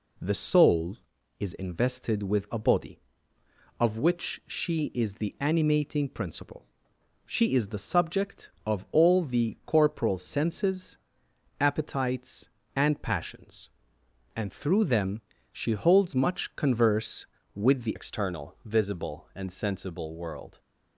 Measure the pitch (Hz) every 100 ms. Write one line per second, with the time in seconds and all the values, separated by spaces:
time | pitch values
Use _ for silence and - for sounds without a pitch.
0 | _ _ 87 101 - 185 147 82 85 104
1 | _ _ _ _ 98 - 92 85 127 -
2 | - 107 98 104 - 117 120 98 - -
3 | _ _ _ _ _ _ _ _ 120 107
4 | 151 175 - - _ - - 165 151 123
5 | 113 95 104 - 143 165 151 151 151 147
6 | 143 - 90 - - - _ _ _ _
7 | _ _ _ - 220 127 101 104 - 180
8 | 170 190 196 - - _ - 104 - 147
9 | 170 185 151 123 113 - - 160 151 -
10 | 113 92 - 143 165 - 190 190 - -
11 | _ _ _ _ _ _ 143 147 147 139
12 | 127 127 - - - _ _ - 147 147
13 | - 92 - - - - - _ _ _
14 | _ _ _ - 104 - 139 202 180 113
15 | 95 104 _ _ _ - - 110 165 190
16 | 190 131 127 - - - 143 117 117 107
17 | - - - _ _ - 110 135 113 -
18 | - - 98 85 73 _ 110 110 101 90
19 | 82 76 - - 95 - 104 95 95 82
20 | 80 80 85 73 - - _ _ _